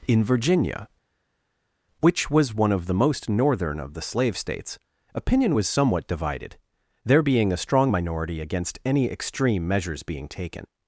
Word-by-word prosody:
In 115 Hz, -3 st, +4 dB
Virginia, 130 Hz, -, +1 dB, 1.1 s
which 170 Hz, +2 st, +3 dB
was 145 Hz, -5 st, +3 dB
one 105 Hz, -1 st, +2 dB
of 90 Hz, -3 st, -2 dB
the 95 Hz, -, -1 dB
most 130 Hz, +4 st, +1 dB
northern 105 Hz, -, +1 dB
of 70 Hz, 0 st, -10 dB
the 80 Hz, -, -10 dB
slave 115 Hz, +3 st, -1 dB
States, -, -, -6 dB, 0.4 s
opinion 255 Hz, -2 st, +2 dB
was 100 Hz, -5 st, +1 dB
somewhat 140 Hz, -4 st, +1 dB
divided, 75 Hz, -6 st, -6 dB, 0.5 s
there 140 Hz, +6 st, +6 dB
being 125 Hz, -10 st, +3 dB
a 90 Hz, -, 0 dB
strong 135 Hz, +6 st, +2 dB
minority 80 Hz, -2 st, -3 dB
against 85 Hz, +3 st, -5 dB
any 130 Hz, -2 st, +1 dB
extreme 110 Hz, -11 st, -1 dB
measures 90 Hz, -5 st, -2 dB
being 75 Hz, -4 st, -9 dB
taken. 85 Hz, +2 st, -10 dB
105 Hz, 155 wpm, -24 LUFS, 85-135 Hz, 1.1 s, there